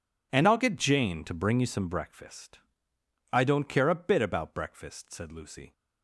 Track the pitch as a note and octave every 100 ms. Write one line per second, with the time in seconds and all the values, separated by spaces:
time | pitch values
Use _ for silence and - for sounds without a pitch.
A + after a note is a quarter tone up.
0 | _ _ _ C3 F#3 A#3 B3 E3+ C#3 C#3+
1 | A2+ E2 D#2 E2 G2 A#2+ B2 - F#2 F2
2 | D2 - D2 - - - _ _ _ _
3 | _ _ _ A#2+ C3 C#3+ C#3 C#3+ C#3 F3
4 | - F#3 G#2 F2 D#2 - D#2 - D2+ -
5 | - - D#2+ D#2+ D#2 - C#2 _ _ _